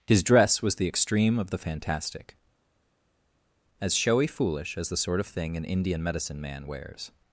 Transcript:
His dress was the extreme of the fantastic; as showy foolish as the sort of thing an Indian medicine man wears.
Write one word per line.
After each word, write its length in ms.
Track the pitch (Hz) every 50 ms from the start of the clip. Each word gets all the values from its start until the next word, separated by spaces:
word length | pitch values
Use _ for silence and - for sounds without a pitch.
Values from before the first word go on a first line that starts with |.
| _
His 160 | - 110 98 82
dress 380 | - 123 123 101 98 - -
was 140 | - 104 -
the 120 | - 95
extreme 520 | 85 - - - - 110 107 107 110 117 120
of 120 | 95 90
the 80 | - 87
fantastic; 800 | - 82 80 76 - - 78 80 - - - - - - - _ _ _ _ _ _ _ _ _ _ _ _ _ _ _ _ _ _ _ _ _ _ _ _ _ _ _ _ _
as 140 | 104 92 -
showy 320 | - - 117 117 127 147
foolish 500 | 156 - - 127 92 78 73 76 - -
as 120 | - 85 -
the 80 | 90
sort 240 | - - - 90 92
of 60 | 101
thing 300 | - - 90 82 82 82
an 80 | 82 80
Indian 380 | - 92 92 90 92 87 80
medicine 380 | 82 85 82 82 - - 71 71
man 280 | 73 71 71 69 69
wears. 460 | 71 71 65 - - - - - - _ _ _ _